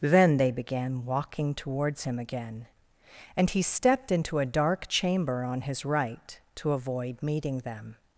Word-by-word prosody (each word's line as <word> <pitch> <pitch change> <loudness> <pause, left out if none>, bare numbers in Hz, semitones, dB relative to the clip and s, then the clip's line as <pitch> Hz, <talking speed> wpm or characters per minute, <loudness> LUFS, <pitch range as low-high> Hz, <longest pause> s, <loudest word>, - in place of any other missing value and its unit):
Then 170 0 +8
they 135 -1 +5
began 125 0 -4
walking 145 +3 -2
towards 145 +1 -3
him 120 -2 -3
again, 115 -1 -8 0.7
and 185 0 +4
he 195 -2 +1
stepped 260 +3 +3
into 160 -3 +1
a 140 - +2
dark 155 +8 +1
chamber 180 -10 +1
on 125 +1 -3
his 135 0 -5
right 140 -5 -2 0.2
to 150 - -2
avoid 125 -2 -3
meeting 150 -3 -2
them. 110 -2 -11
135 Hz, 155 wpm, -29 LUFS, 125-155 Hz, 0.7 s, Then